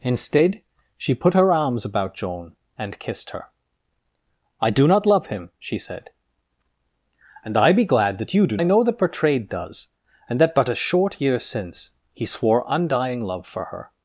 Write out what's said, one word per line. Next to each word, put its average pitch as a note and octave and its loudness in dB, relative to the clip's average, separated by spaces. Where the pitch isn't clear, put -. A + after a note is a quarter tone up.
Instead D3 0
she - -2
put F3 2
her F#3 4
arms C#3 0
about G2+ -4
Joan F2 -8
and G2+ -10
kissed - -8
her. - -10
"I A2+ 0
do C3+ 4
not G3+ 4
love G#3 4
him," F#2 -8
she - -6
said, - -10
"and G#2+ -2
I A#2 6
be G#3 4
glad G#2 2
that - -6
you G3 4
do A2 -2
I E3+ 0
know G3+ 2
that A3+ -2
Bertrade C#3 0
does, - -8
and B2 -4
that D#3+ 4
but B2+ 2
a A#2 -2
short - -2
year C3 0
since, - -4
he A2+ -6
swore A2+ 2
undying B2+ -2
love F#2 -6
for - -8
her. - -14